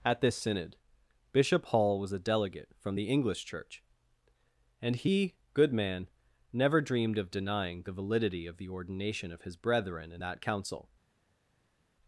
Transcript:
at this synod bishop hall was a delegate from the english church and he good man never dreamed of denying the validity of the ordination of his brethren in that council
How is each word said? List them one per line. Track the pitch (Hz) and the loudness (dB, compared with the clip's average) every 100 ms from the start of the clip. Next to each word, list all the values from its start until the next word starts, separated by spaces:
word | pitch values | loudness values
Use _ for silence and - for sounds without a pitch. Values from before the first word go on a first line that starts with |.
at | 120 120 | 2 4
this | 123 | 2
synod | - 113 98 82 - _ _ _ _ _ | 2 0 0 -2 -12 _ _ _ _ _
bishop | 139 139 180 | 2 4 2
hall | - 117 104 98 | 4 4 4 2
was | 98 | -2
a | 98 | -4
delegate | 92 110 98 82 - - | 2 2 2 -4 -16 -10
from | 101 | -4
the | 98 104 | -2 2
english | 139 117 87 | 2 2 -2
church | - 80 - - _ _ _ _ _ _ _ _ _ _ | -6 -12 -12 -20 _ _ _ _ _ _ _ _ _ _
and | 120 | -4
he | 123 - 196 190 _ _ | 0 2 2 0 _ _
good | - 151 | 2 4
man | 117 101 92 98 _ _ _ _ | 4 0 -4 -10 _ _ _ _
never | 120 139 156 | 0 4 4
dreamed | 135 123 113 107 | 2 0 2 0
of | 92 | -2
denying | 101 98 104 90 87 | -4 -2 -2 -4 -6
the | 90 | -8
validity | 92 98 113 110 87 85 | -8 -2 0 0 -2 -8
of | 80 | -10
the | 92 | -10
ordination | 92 90 95 101 104 90 | -8 -8 -4 -4 -4 -8
of | 85 | -10
his | 95 87 | -12 -4
brethren | 117 120 98 85 80 | 2 2 0 -8 -10
in | 87 | -10
that | 90 90 | -8 -6
council | - 104 - - - _ _ _ _ _ _ _ _ _ _ _ | -4 -4 -4 -10 -12 _ _ _ _ _ _ _ _ _ _ _